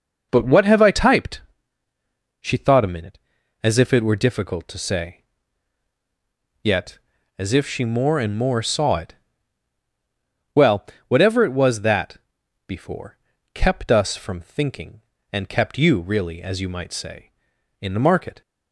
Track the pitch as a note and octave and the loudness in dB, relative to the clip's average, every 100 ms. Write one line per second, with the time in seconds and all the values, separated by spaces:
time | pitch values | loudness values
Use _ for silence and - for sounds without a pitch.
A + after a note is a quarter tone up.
0 | _ _ _ B2 A#2 E3 G3+ A3 G#3+ - | _ _ _ 0 4 4 6 6 6 4
1 | A#3+ B3+ - - - _ _ _ _ _ | 2 2 -2 -18 -20 _ _ _ _ _
2 | _ _ _ _ - - - C3+ G2+ E2+ | _ _ _ _ -6 -2 4 4 2 -6
3 | F2+ _ _ _ _ _ A2+ A2 B2 B2+ | -14 _ _ _ _ _ 0 2 4 2
4 | A2 G#2+ B2 - G2 F2 - F#2+ - F#2+ | 2 0 0 -2 -8 -8 -10 -12 -6 -6
5 | F2 - _ _ _ _ _ _ _ _ | -6 -14 _ _ _ _ _ _ _ _
6 | _ _ _ _ _ _ G#2+ F#2 - - | _ _ _ _ _ _ -2 -2 -4 -20
7 | _ _ _ - F#2+ C3 C#3 - A#2 A#2 | _ _ _ -10 -2 -2 -2 -6 -4 -2
8 | C#3 D#3 A2 G#2 C3 A#2 - - D3 F2 | 0 -2 -4 -4 -2 -4 -4 -4 -2 -2
9 | - _ _ _ _ _ _ _ _ _ | -6 _ _ _ _ _ _ _ _ _
10 | _ _ _ _ _ - C3+ G#2 - _ | _ _ _ _ _ 2 4 2 -6 _
11 | _ C3 G3+ A#3 G3 C3+ C3 A2 A2 G2+ | _ 4 4 4 0 2 0 2 0 0
12 | - - _ _ _ _ - F#2 - - | -4 -16 _ _ _ _ -12 -12 -10 -14
13 | - _ _ _ _ - F#3+ - - A2+ | -14 _ _ _ _ 0 0 0 0 2
14 | G2 - - F2+ - - D3 - D#2+ A2 | 2 -8 -10 -12 -10 -6 -6 -6 -18 -20
15 | _ _ _ G2+ F#2+ - A2 - E3+ G#2+ | _ _ _ -10 -4 -4 -4 0 0 0
16 | E2+ G#2 E2+ E2 E2+ F#2 F#2+ F2+ E2+ - | -2 -4 -4 -10 -10 -6 -6 -8 -10 -12
17 | - - _ _ _ _ _ _ G2+ G2 | -12 -16 _ _ _ _ _ _ -6 0
18 | C#3+ F3+ - - _ _ _ | 2 0 -2 -18 _ _ _